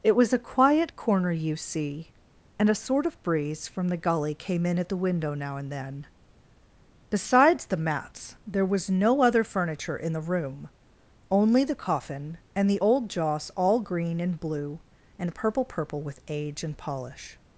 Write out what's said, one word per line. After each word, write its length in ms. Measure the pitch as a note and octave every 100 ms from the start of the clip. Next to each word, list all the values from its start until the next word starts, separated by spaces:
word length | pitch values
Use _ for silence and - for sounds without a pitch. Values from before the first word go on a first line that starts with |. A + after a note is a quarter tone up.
It 120 | G#3+
was 180 | G#3 A#3+
a 60 | A#3+
quiet 560 | - - C4+ D4+ E4
corner 360 | - - G3 F3+
you 240 | E3 D#3
see, 540 | D#3 - E3 D3 C#3+ E3 _ _ _ _ -
and 120 | G#3
a 60 |
sort 300 | G#3+ - C4+
of 160 | D#4 -
breeze 460 | - D#3+ D3 D#3 -
from 220 | - F3+
the 80 | F3
gully 360 | F3 E3 D3+
came 320 | D3+ - F3
in 140 | F3 F3
at 100 | F3
the 80 | F#3
window 380 | F#3 F3 D#3
now 220 | C#3+ C#3+ C#3
and 140 | C#3
then. 360 | C#3 C3+ C#3 C#3+ _ _ _ _ _ _ _ _ _ _
Besides 560 | G3+ - B3+ D4 C#4 -
the 100 | E3+
mats, 580 | D#3+ D3 - - - - A3
there 180 | G3
was 240 | F#3+ G3 F3+
no 320 | F#3 G#3 C#4
other 220 | B3 A#3
furniture 540 | A3 G3 E3+ D3+ - D3
in 160 | E3
the 80 | D#3+
room 480 | D#3+ F3+ C#3+ C#3+ D3 _ _ _ _ _ _
only 340 | G3 G#3+ B3
the 120 | C4+
coffin, 600 | D4 - D3 - C#3 D3 E3 _
and 160 | G3+ G3+
the 120 | G3
old 280 | G3+ C4 A3+
Joss 440 | F3+ D#3 D3+ -
all 300 | - F#3 A#3
green 380 | G3+ F3 E3+ E3
and 220 | F3+ E3
blue 380 | D#3+ D3+ C#3+ D3+ - _ _ -
and 160 | F3
purple 280 | - A3 A#3+
purple 380 | B3+ - D3 D3
with 200 | D3 C#3 -
age 360 | D3+ D3 D3
and 120 | D#3+
polish. 640 | D3+ - C3+ B2 - - - _